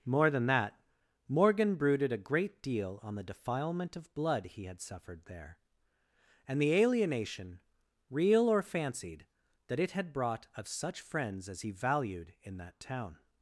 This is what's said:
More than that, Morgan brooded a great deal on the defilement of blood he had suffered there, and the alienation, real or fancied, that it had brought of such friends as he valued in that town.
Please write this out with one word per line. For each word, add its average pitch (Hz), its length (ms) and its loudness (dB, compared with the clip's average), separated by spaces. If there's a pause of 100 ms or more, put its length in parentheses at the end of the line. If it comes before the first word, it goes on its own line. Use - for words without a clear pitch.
More 143 240 4
than 127 180 2
that, 123 340 2 (460)
Morgan 202 480 4
brooded 143 360 4
a 113 60 0
great 165 440 -2
deal 101 400 -4
on 107 140 -6
the 101 80 -6
defilement 151 720 -4
of 165 180 -14
blood 147 320 0
he 98 180 -12
had 92 180 -10
suffered 87 440 -12
there, 82 340 -16 (880)
and 135 140 0
the 151 120 4
alienation, 160 880 2 (480)
real 202 380 4
or 208 140 4
fancied, 123 640 -6 (420)
that 123 120 0
it 180 120 0
had 180 220 -4
brought 120 420 -2
of 107 120 -10
such - 340 -6
friends 101 460 -4
as 92 140 -10
he 107 120 -6
valued 98 680 -2
in 95 160 -10
that 90 220 -14
town. 110 380 -8 (240)